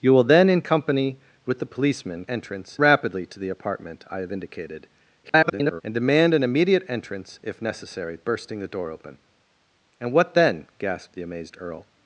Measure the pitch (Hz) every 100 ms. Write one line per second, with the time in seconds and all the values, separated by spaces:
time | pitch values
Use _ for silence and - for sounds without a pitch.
0 | 127 131 120 160 190 180 - 160 143 135
1 | 135 135 _ _ - 127 147 - 143 135
2 | 92 85 90 120 - 98 92 - 147 143
3 | 113 92 87 98 95 92 104 95 85 82
4 | - 95 90 98 87 - 80 78 - _
5 | _ _ - 156 160 101 143 85 110 113
6 | 127 147 170 160 123 135 175 185 - 120
7 | - 98 90 - 110 98 110 101 - -
8 | 85 82 - 110 - 107 95 98 85 80
9 | 73 67 _ _ _ _ _ _ _ _
10 | 120 143 175 170 160 85 71 _ 98 87
11 | - - 85 85 80 - 90 80 - _